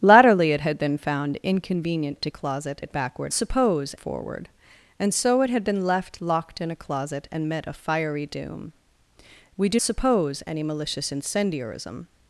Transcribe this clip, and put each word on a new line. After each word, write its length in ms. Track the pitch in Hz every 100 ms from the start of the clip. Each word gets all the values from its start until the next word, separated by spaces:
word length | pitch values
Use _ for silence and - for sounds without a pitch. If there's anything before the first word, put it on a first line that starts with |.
Latterly 480 | 196 220 254 196 160
it 100 | 147
had 180 | 151 151
been 180 | 147 147
found 400 | - 143 143 143
inconvenient 760 | 190 190 - 180 165 165 143 -
to 80 | 151
closet 520 | - 143 135 143 143
it 120 | -
backward 420 | 147 127 - 143
suppose 640 | - 226 262 247 156 143 -
forward; 500 | - 65 - - 175 _ _ - _ _
and 140 | 202
so 280 | - 247 254
it 80 | 262
had 120 | 240
been 220 | 202 202
left, 360 | 180 185 190 -
locked 380 | 170 165 - -
in 120 | 165
a 40 |
closet, 520 | 165 - 139 147 143 -
and 160 | 165 156
met 200 | 160 -
a 60 |
fiery 520 | 143 - 160 156 147
doom. 480 | 147 139 143 160 156 _ _ _ _ _ - - _ -
We 120 | 196
do 100 | 233
suppose 640 | - 220 262 233 147 135 -
any 160 | 156
malicious 500 | 151 151 151 - -
incendiarism. 920 | 139 - 202 202 151 113 - - 117 170 _